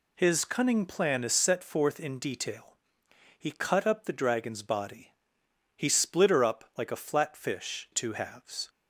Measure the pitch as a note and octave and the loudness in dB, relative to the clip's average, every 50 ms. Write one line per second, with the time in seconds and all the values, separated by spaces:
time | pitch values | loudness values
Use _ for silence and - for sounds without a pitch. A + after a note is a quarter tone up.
0 | _ _ _ - F3+ F3 E3+ D3+ - - - - B3 B3+ A#3+ A3 G3 - - - | _ _ _ 2 2 2 2 2 -2 -2 0 0 2 2 2 0 -2 -4 -4 -2
1 | F#3 D3+ C3+ B2+ A#2+ A#2 - - - - F#3 F3+ - - - D#3+ D3 D3 D3 - | 0 0 0 0 0 0 0 2 4 2 2 0 -2 -4 0 2 2 2 0 -2
2 | E3 C#3+ C3 B2+ - C#3+ B2 - - A#2+ G#2 A2 - - _ _ _ _ _ _ | -8 -8 -8 -6 -4 -6 -4 -4 -6 -6 -6 -8 -14 -20 _ _ _ _ _ _
3 | _ _ _ _ _ - _ _ - D#3 - _ - - F3+ G3 - A3 G#3+ G#3+ | _ _ _ _ _ -20 _ _ -8 -8 -6 _ 0 2 2 4 4 2 0 0
4 | - - D3+ C#3 C#3 B2 A#2+ A#2 - A#2+ A2+ G#2 G#2 - A2+ G#2 G2+ G2+ - - | -2 -8 -4 0 2 2 2 2 -2 -6 -10 -10 -2 -2 -2 -2 -2 -6 -12 -18
5 | - _ _ _ _ _ _ _ _ _ _ _ _ _ _ - - C#3+ - - | -20 _ _ _ _ _ _ _ _ _ _ _ _ _ _ -4 0 0 2 2
6 | - - - E3 F#3+ G3 F#3 C3+ A#2+ A2 A2+ - - _ _ - A#2 - A#2 - | 0 0 4 4 4 6 6 4 4 4 2 -2 -12 _ _ -8 -6 -6 -6 -8
7 | - - - D3 D3+ - - - - C3 G2 F2+ - - - - - _ _ - | -6 -2 0 0 0 0 -4 -8 -6 -6 -6 -4 -8 -10 -10 -10 -12 _ _ -4
8 | - A2+ G#2+ - G2+ - - B2 _ - - - - - _ _ _ | -4 -4 -4 -6 -8 -8 -10 -20 _ -12 -10 -10 -10 -10 _ _ _